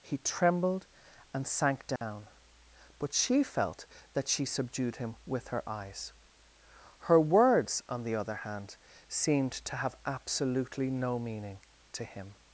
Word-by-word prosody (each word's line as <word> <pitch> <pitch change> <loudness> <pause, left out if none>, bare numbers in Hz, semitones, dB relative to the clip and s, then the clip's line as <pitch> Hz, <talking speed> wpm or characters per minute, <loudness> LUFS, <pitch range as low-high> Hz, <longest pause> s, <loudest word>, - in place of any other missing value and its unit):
He 145 - -5
trembled 180 +5 +2 0.5
and 135 0 -4
sank 140 -2 +1
down. 110 -5 -6 0.7
But 145 0 -5
she 260 - +5
felt 265 - -3 0.3
that - - -2
she 140 - +3
subdued 125 -2 -2
him 115 -3 -7
with 130 -2 -4
her 120 -1 -4
eyes. 100 -2 -8 0.9
Her 165 -1 +8
words, 210 +11 +6
on 120 -1 -5
the 115 -1 -2
other 110 0 -4
hand, 105 -2 -9 0.3
seemed 140 -4 +2
to - - -6
have - - -2
absolutely 130 0 -1
no 125 -2 -1
meaning 105 -4 -8 0.3
to - - -5
him. 100 +1 -13
130 Hz, 140 wpm, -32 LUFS, 110-145 Hz, 0.9 s, Her